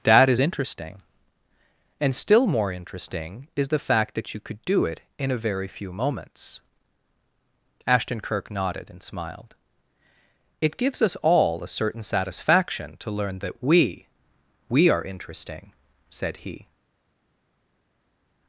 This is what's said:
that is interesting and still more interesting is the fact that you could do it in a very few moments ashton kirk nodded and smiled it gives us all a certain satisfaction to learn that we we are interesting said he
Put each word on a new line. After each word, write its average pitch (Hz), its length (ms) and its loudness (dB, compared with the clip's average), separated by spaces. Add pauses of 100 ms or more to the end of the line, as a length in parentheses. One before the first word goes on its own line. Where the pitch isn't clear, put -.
that 120 260 8
is 120 120 2
interesting 95 600 -4 (960)
and 135 160 2
still 233 320 4
more 113 240 2
interesting 90 840 -6
is 139 120 0
the 151 100 0
fact 110 360 0
that - 180 -6
you 110 60 -10
could - 260 -10
do 180 200 2
it 82 160 -4 (180)
in 135 120 -2
a 127 60 0
very 98 300 -2
few 95 240 -8
moments 110 720 -6 (1200)
ashton 123 360 0
kirk - 280 -4
nodded 95 400 -4
and 87 140 -14
smiled - 540 -10 (1040)
it 156 160 0
gives 254 240 0
us 208 160 2
all 95 480 2
a - 80 -10
certain 110 300 -2
satisfaction 95 960 0
to - 120 -8
learn 101 280 -4
that 92 220 -8
we 139 440 2 (640)
we 156 200 4
are 85 140 2
interesting - 680 -8 (380)
said - 260 -4
he - 320 -12 (1800)